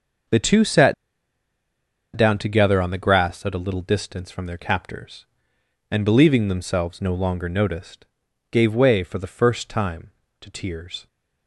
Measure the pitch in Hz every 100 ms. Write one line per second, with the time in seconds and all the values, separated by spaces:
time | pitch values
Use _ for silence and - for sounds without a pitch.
0 | _ _ _ 113 - 214 220 - 135 -
1 | _ _ _ _ _ _ _ _ _ _
2 | _ 107 110 101 107 107 101 95 90 92
3 | 101 95 87 - 101 92 92 92 90 101
4 | - 95 90 - 90 87 - 95 - -
5 | - - _ _ _ _ _ _ _ 110
6 | 104 113 156 131 101 92 - 92 85 -
7 | 95 90 92 90 87 92 101 82 - -
8 | _ _ _ _ _ 117 113 113 135 104
9 | 87 92 92 - 120 113 - 113 98 85
10 | - _ _ _ - - 98 82 90 -
11 | _ _ _ _